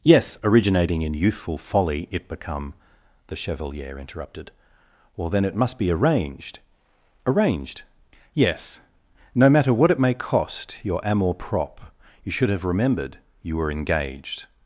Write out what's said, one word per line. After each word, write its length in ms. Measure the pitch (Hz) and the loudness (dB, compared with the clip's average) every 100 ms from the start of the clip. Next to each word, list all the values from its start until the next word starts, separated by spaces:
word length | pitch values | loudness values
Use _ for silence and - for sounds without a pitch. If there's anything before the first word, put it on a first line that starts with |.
"Yes, 360 | 151 151 - - | 8 6 6 -2
originating 580 | 107 113 98 92 87 82 | 4 6 6 2 2 0
in 100 | 78 | -2
youthful 440 | 76 98 - - 76 | 0 0 0 -8 -8
folly 500 | - 101 87 76 - | 0 0 0 -4 -6
it 160 | 90 - | -10 -10
become..." 460 | 82 - 73 71 - _ _ _ _ _ | -14 -10 -8 -10 -14 _ _ _ _ _
The 80 | |
Chevalier 640 | 82 - 76 73 71 67 69 | -10 -8 -6 -6 -8 -12 -14
interrupted. 520 | 67 85 69 80 73 _ _ _ _ _ _ | -14 -14 -14 -14 -18 _ _ _ _ _ _
"Well 140 | - 85 | -8 -2
then 160 | 98 | 0
it 100 | 98 | 0
must 220 | 101 123 - | 0 -2 0
be 140 | 92 | 0
arranged." 680 | 82 143 143 73 67 - - _ _ _ _ _ _ - | 2 2 0 -2 -10 -18 -18 _ _ _ _ _ _ -2
"Arranged." 560 | 156 208 80 69 - - _ _ _ _ | 2 0 -2 -6 -14 -18 _ _ _ _
"Yes. 480 | - 104 78 - - _ _ _ _ _ | 2 2 2 -6 -6 _ _ _ _ _
No 140 | 120 135 | 4 6
matter 240 | 147 131 | 6 4
what 180 | 113 165 | 4 4
it 80 | 143 | 4
may 140 | 127 | 0
cost 680 | 123 - 117 78 - - - | -2 -2 -2 -2 -8 -12 -10
your 180 | 104 82 | -4 -4
amour 320 | 104 104 92 | 0 0 0
propre. 560 | 87 - 98 73 - - _ - _ | -2 -4 -4 -4 -8 -20 _ -20 _
You 80 | 101 | -8
should 180 | - 120 | -2 0
have 160 | 98 | 0
remembered 540 | 90 90 127 98 67 - _ _ | -2 0 0 -2 -6 -12 _ _
you 160 | 82 80 | -6 -4
were 140 | 78 | -4
engaged. 720 | 76 76 80 69 69 - - - _ | -4 -2 -2 -2 -10 -12 -12 -12 _